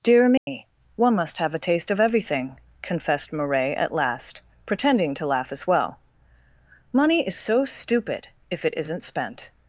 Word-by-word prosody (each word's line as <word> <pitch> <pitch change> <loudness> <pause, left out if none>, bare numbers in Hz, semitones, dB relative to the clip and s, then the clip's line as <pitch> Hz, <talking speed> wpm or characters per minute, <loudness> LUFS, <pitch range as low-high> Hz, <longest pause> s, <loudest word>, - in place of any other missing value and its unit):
"Dear 240 +1 +7
me! 265 +1 0 0.3
one 240 +1 +3
must 170 -5 0
have 160 -2 -2
a 165 - -4
taste 170 +2 +1
of 205 - -1
everything," 150 - 0 0.2
confessed 160 -5 -1
Mouret, 140 -2 -1
at - - -1
last, - - -1 0.2
pretending 210 - +1
to 150 +2 -6
laugh 130 -2 -2
as 140 +4 -3
well. 180 -1 0 0.9
"Money 300 +1 +3
is 190 - +4
so 245 +5 +4
stupid, 235 -4 -1 0.2
if - - -7
it 475 -1 0
isn't - - -1
spent." - - -2
190 Hz, 160 wpm, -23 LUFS, 150-245 Hz, 0.9 s, Dear